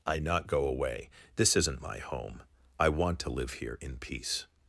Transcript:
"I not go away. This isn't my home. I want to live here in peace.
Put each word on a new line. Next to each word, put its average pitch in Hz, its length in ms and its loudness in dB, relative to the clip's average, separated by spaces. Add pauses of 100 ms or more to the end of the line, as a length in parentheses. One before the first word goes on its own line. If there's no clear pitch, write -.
"I 80 140 2
not 82 280 0
go 71 200 4
away. 64 420 -2 (260)
This 110 200 6
isn't 78 280 2
my 52 160 -8
home. 53 440 -8 (360)
I 78 100 6
want 85 320 2
to 73 100 -4
live 62 240 -4
here 60 260 -8
in 65 180 -8
peace. - 480 -8 (220)